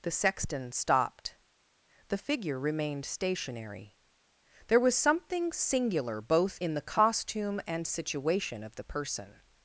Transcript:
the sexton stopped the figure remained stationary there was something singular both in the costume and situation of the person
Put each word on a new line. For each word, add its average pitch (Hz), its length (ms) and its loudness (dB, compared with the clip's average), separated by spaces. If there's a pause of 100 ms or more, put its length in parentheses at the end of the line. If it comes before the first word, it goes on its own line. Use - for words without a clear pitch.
the 170 80 -4
sexton 135 600 -2
stopped - 680 0 (680)
the 202 100 -4
figure 196 420 -2
remained 147 460 -2
stationary 110 960 -6 (680)
there 233 120 8
was 247 160 6
something 339 560 2
singular 151 720 0
both 170 380 2
in 165 140 0
the 151 80 -2
costume 214 840 0
and 165 220 -4
situation 151 760 -2
of 110 140 -12
the 123 80 -10
person 104 580 -8 (220)